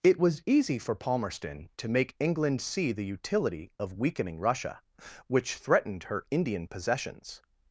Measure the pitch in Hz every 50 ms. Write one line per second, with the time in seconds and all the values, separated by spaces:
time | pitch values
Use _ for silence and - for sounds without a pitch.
0 | - 185 180 - 180 175 160 - _ - 269 294 269 - 139 113 - - 110 -
1 | - 131 127 127 110 95 - - - 76 71 73 85 - _ - - 113 113 127
2 | 131 - - _ 139 165 170 156 151 147 139 120 - - - 196 180 131 107 104
3 | 101 98 101 - - - 196 214 160 110 87 78 85 - _ - 104 92 95 92
4 | 123 160 - - 104 90 80 80 90 113 127 - - - - - _ _ _ -
5 | - - - - - _ 127 127 - - - - - 131 160 156 - 107 98 87
6 | - - 107 98 - _ 135 165 180 127 101 87 82 - - 98 87 117 120 -
7 | - - - - - - - - _ _ _ _ _ _